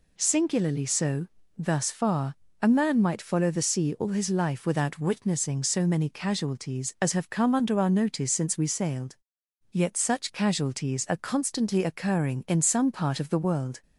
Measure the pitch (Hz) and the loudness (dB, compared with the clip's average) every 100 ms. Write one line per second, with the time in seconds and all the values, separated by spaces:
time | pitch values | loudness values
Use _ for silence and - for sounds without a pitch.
0 | _ - - 302 330 254 170 143 139 - | _ -6 0 2 2 2 0 0 -2 0
1 | 151 139 175 - - - 170 151 - - | 0 -2 -6 -14 -18 -6 0 0 -2 -2
2 | 226 165 139 - - _ 214 254 311 262 | 0 0 -2 -8 -20 _ 4 4 4 4
3 | 190 160 - 175 175 165 156 - 151 - | 2 0 -2 0 2 0 -2 0 -2 -2
4 | 208 202 190 185 170 135 170 156 143 - | -2 -2 0 0 0 -2 -2 0 0 -2
5 | 156 220 202 160 - 139 139 185 180 165 | -2 -2 -2 -2 -2 -2 -2 0 2 2
6 | 151 - 190 202 147 135 - 131 135 - | 0 -2 -4 -2 -4 -6 -6 -6 -6 -2
7 | 180 185 - - 240 262 233 208 190 190 | 0 0 -4 0 2 2 2 2 4 4
8 | 220 - 135 - 165 - 156 - 175 131 | 2 -2 -4 -2 -2 0 -2 0 -2 -2
9 | 131 - _ _ _ _ _ 180 175 - | -8 -14 _ _ _ _ _ 0 0 0
10 | - 247 - - 208 175 139 131 139 131 | -2 -2 -4 0 0 2 -2 -2 -2 -2
11 | - 170 - 269 269 - 220 190 170 - | -2 -4 -2 -2 -2 -2 0 2 0 -2
12 | 196 185 143 131 - 170 - 233 262 - | 0 2 0 -2 0 2 2 2 0 0
13 | 151 139 147 165 180 156 131 127 _ | -2 -2 -2 0 0 0 -2 -8 _